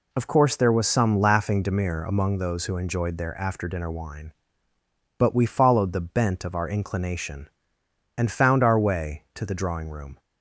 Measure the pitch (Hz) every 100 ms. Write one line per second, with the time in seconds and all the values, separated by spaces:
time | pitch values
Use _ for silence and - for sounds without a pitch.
0 | _ - - 156 147 - 120 113 110 131
1 | 113 104 104 107 101 101 92 98 95 80
2 | 82 98 98 98 90 87 - 90 90 90
3 | 87 85 82 - 95 - 87 87 85 82
4 | 80 73 78 _ _ _ _ _ _ _
5 | _ _ 123 123 120 - 131 120 98 90
6 | 85 123 110 90 90 87 80 104 98 95
7 | 90 87 - 71 69 _ _ _ _ _
8 | _ - 117 - 131 131 123 113 104 90
9 | 78 76 _ - 98 90 92 82 80 76
10 | 71 69 _ _